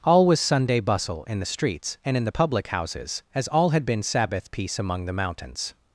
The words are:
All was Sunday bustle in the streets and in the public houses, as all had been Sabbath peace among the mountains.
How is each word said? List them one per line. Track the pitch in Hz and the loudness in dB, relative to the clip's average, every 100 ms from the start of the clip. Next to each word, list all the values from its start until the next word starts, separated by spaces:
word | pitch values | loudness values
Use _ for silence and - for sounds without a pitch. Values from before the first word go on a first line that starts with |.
All | - 180 | 6 6
was | 180 160 | 8 4
Sunday | - 139 127 120 | 4 2 2 2
bustle | 104 98 - 82 | 2 0 -2 -8
in | - 104 | -6 -6
the | |
streets | 95 - 143 78 - - | -6 -2 -2 -2 -8 -6
and | 139 127 | -2 0
in | |
the | 110 | -2
public | - 160 117 - | 0 0 0 -2
houses, | 92 82 - 60 - _ | -4 -4 -8 -8 -10 _
as | 135 - | -6 0
all | 151 175 | 2 2
had | 156 | 2
been | 123 110 | 0 -2
Sabbath | 101 127 110 95 - | 0 0 0 -2 -6
peace | - 95 - | -6 -4 -4
among | 98 90 | -2 -2
the | 90 | -2
mountains. | 92 95 87 64 - - - _ | -2 -4 -6 -12 -10 -10 -12 _